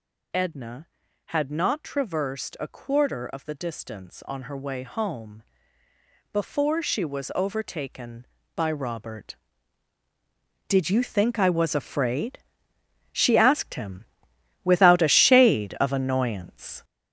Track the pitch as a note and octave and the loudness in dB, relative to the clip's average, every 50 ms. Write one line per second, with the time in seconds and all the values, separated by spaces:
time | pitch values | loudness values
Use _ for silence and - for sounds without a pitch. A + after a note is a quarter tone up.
0 | _ _ _ _ _ _ - F#3 F#3 F3 D3+ C#3+ A#2+ A2+ A#2+ C3 E3 _ _ _ | _ _ _ _ _ _ -2 -2 -2 -2 -4 -8 -10 -10 -10 -12 -14 _ _ _
1 | _ _ _ _ _ - - D#3+ D3 C3 D3 D#3 F3 G#3 C#4+ D#4 - - - D4 | _ _ _ _ _ -4 -2 -2 -2 -2 -2 -2 0 0 -2 -4 -8 -6 -4 -4
2 | C4 F#3+ E3 D#3 D3 C3 C3+ C3+ - - - - - - - - - - - D4 | -2 -2 -2 -2 -2 -4 -4 -8 -10 -12 -8 -10 -10 -10 -10 -16 -6 0 0 2
3 | D4 B3+ D#3+ A#2+ B2 - - C#3 _ - D3+ - - E3+ D#3+ - - - A2+ G2 | 2 0 -2 -6 -6 -8 -8 -10 _ -10 -10 -6 -6 -8 -6 -8 -10 -10 -10 -10
4 | F#2+ F2 - - - - C#3 C3+ B2+ A#2+ D3 C#3 C3+ C#3 C3+ B2+ B2 A2+ - A3+ | -10 -14 -18 -16 -10 -8 -8 -8 -8 -8 -10 -8 -6 -6 -6 -6 -8 -6 -4 -4
5 | A3 G3 D3 A#2 A2 G#2+ G#2 G#2+ - _ _ _ _ _ _ _ _ _ _ _ | -4 -2 -4 -6 -10 -12 -16 -18 -20 _ _ _ _ _ _ _ _ _ _ _
6 | _ _ _ _ _ _ - G3+ G3 - - D4 C#4+ D4 D#4 E4 D#4 - - - | _ _ _ _ _ _ -4 -4 -4 -2 -2 0 0 2 0 0 -2 -4 -2 -2
7 | F3 C#3+ C#3 C#3 C3+ - - - F#3+ G3 F#3+ A3 G#3+ - - E3 C#3 C3 _ - | -2 -4 -4 -6 -6 -4 -2 -2 -2 0 -2 -6 -6 -6 -6 -8 -8 -8 _ -12
8 | B2 A#2+ A#2 A#2 A#2+ _ _ _ _ _ _ - D#3+ D#3+ D#3+ C#3+ C#3 A#2+ A#2 A2+ | -12 -12 -12 -14 -16 _ _ _ _ _ _ -2 -2 -2 -2 -2 -4 -4 -6 -6
9 | - A2+ A2 G#2+ - - - _ _ _ _ _ _ _ _ _ _ _ _ _ | -8 -10 -12 -12 -14 -18 -20 _ _ _ _ _ _ _ _ _ _ _ _ _
10 | _ _ _ _ _ _ _ _ _ _ _ _ _ _ G3 F#3+ E3 - F#3 A#3 | _ _ _ _ _ _ _ _ _ _ _ _ _ _ 2 2 2 2 0 0
11 | B3 - - G3+ G#3 A#3+ A3+ - G3 F#3 E3+ E3 E3 D#3+ - D3 - - - D3 | 0 0 0 0 0 0 0 2 0 2 2 2 0 0 0 -4 -4 -4 -2 -2
12 | C3 A#2+ A#2+ C#3 F#3 C4 - - _ _ _ _ _ _ _ _ _ _ _ _ | 0 0 0 -2 -4 -8 -10 -16 _ _ _ _ _ _ _ _ _ _ _ _
13 | _ _ _ - - - A#3 F3 A3 B3+ D4 - - - - - A2 G2 F#2 F#2 | _ _ _ -2 2 4 6 6 6 6 4 2 -4 -10 -8 -8 -8 -8 -10 -12
14 | - _ _ _ _ _ _ _ _ _ _ _ _ F3+ F3+ - G3 F3+ F3+ E3+ | -14 _ _ _ _ _ _ _ _ _ _ _ _ 2 6 8 10 8 8 8
15 | E3+ C#3+ - - - - B3+ B3+ C4 A3+ D3+ A2 G#2 G2 - - C3+ C3+ C#3 C3+ | 6 4 4 4 6 8 8 8 8 8 6 2 -2 -6 -2 -2 0 0 2 0
16 | C3 C3 C3 C3 B2+ A#2+ G#2+ F#2+ F2 F2+ _ - - - - - - _ _ _ | 0 0 2 2 0 0 -2 -4 -8 -10 _ -18 -18 -16 -16 -16 -18 _ _ _
17 | _ _ | _ _